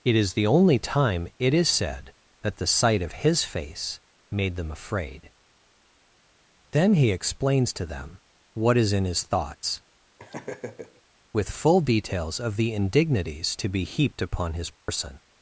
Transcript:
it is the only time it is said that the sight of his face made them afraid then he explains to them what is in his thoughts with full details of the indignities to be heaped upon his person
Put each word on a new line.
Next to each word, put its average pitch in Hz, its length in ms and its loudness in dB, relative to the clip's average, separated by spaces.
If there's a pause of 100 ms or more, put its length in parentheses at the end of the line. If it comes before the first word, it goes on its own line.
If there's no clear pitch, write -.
it 120 120 4
is 104 180 2
the 104 140 2
only 151 320 6
time 101 480 0 (100)
it 131 160 2
is 165 160 2
said 69 440 -4 (280)
that 107 140 -4
the 87 120 -4
sight 110 340 2
of - 240 -8
his 160 180 2
face - 560 -10 (320)
made 98 240 -2
them 85 160 -6
afraid 78 600 -8 (1400)
then 185 220 4
he 139 180 6
explains 135 640 0
to 92 120 -6
them 78 360 -12 (320)
what 117 240 4
is 107 160 4
in 98 100 2
his 90 200 -2
thoughts - 580 -6 (1500)
with 107 160 0
full 175 320 4
details 101 580 0
of 117 180 -4
the 113 180 0
indignities 98 840 0
to 104 120 -4
be 95 160 -2
heaped - 360 -2
upon 87 320 -2
his 82 160 -6
person - 500 -10 (220)